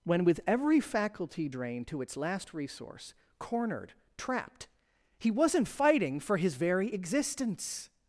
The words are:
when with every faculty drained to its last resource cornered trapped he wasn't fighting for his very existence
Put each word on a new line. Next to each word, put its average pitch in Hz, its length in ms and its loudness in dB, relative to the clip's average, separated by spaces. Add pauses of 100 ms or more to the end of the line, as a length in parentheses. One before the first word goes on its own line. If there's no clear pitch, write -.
when 175 220 2
with 175 200 6
every 277 340 6
faculty 208 680 -2
drained 123 420 -6
to 143 120 -4
its 127 160 -6
last 175 360 -4
resource - 600 -10 (260)
cornered 208 540 -4 (240)
trapped - 500 -6 (500)
he 226 140 2
wasn't 277 360 4
fighting 233 520 2
for 202 180 0
his 165 180 0
very 180 400 0
existence 214 960 -4 (200)